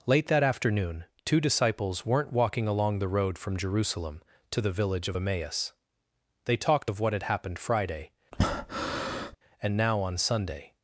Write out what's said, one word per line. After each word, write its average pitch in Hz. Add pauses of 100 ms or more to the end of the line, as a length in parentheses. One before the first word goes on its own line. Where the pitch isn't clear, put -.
Late 147
that 151
afternoon, 104 (200)
two 156
disciples 113
weren't 135
walking 117
along 104
the 98
road 95
from 95
Jerusalem 92 (260)
to -
the 104
village 95
of 90
Emmaus. 90 (720)
They 120
talked 143
of 101
what 110
had 101
happened 95
Friday, 90 (1500)
and 104
now 110
on 92
Sunday. 87 (120)